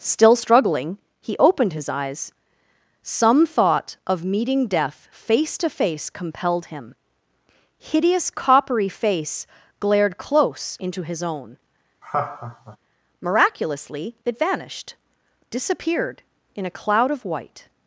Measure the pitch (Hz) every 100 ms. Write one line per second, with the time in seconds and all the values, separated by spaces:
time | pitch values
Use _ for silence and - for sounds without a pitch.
0 | - - 220 233 - 233 214 143 147 196
1 | _ _ - 208 311 370 214 156 143 139
2 | 139 143 - _ _ _ _ _ _ _
3 | - - 226 269 330 - 185 151 - -
4 | - 180 180 202 233 269 233 175 151 -
5 | _ - - 233 311 - 330 - 202 151
6 | - - 175 - 180 175 165 151 117 -
7 | _ _ _ _ _ _ _ _ - 311
8 | 339 359 - - - 262 277 240 196 -
9 | 220 175 151 - - _ _ _ 202 208
10 | 208 175 - 294 202 135 - - 180 185
11 | 160 165 175 151 113 127 _ _ _ _
12 | - 147 - - 120 - - - _ _
13 | _ _ 175 208 392 - 170 139 - 143
14 | 190 _ - 233 339 254 135 - - -
15 | _ _ _ _ _ 240 - 349 320 330
16 | 147 127 _ _ _ - 185 - - 208
17 | 262 285 190 151 - - _ _